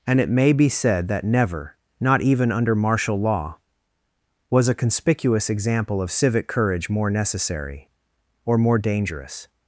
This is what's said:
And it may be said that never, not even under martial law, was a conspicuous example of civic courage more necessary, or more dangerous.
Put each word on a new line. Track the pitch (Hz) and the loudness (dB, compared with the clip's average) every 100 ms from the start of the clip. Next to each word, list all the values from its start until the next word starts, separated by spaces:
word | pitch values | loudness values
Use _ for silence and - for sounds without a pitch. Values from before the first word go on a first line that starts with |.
| - | 0
And | 131 | 0
it | 85 | 2
may | 123 139 | 2 4
be | 143 147 | 4 2
said | - 123 92 90 | 2 0 0 0
that | 98 | -4
never, | 101 123 110 82 76 _ _ _ | 0 0 0 -4 -10 _ _ _
not | 131 135 | 0 2
even | 131 127 120 | 2 2 2
under | 104 113 | 2 2
martial | 107 107 110 - 101 | 2 2 0 0 -2
law, | 107 101 78 - _ _ _ _ _ _ _ _ _ | 0 -2 -4 -12 _ _ _ _ _ _ _ _ _
was | 127 123 | 2 2
a | |
conspicuous | 120 120 - - 156 131 110 - | 0 0 0 -2 0 2 0 0
example | 104 107 113 107 101 | -4 -2 -2 -2 -4
of | 90 | -4
civic | - 139 113 - | 0 0 0 -2
courage | - 104 90 - | -2 0 -2 -2
more | 107 104 | -2 0
necessary, | 104 101 95 - 80 71 69 _ _ _ _ _ _ | -2 -2 -4 -6 -6 -8 -12 _ _ _ _ _ _
or | - 117 | -2 2
more | 117 117 | 4 2
dangerous. | 107 104 95 76 67 - - _ | 0 -2 -2 -6 -12 -18 -20 _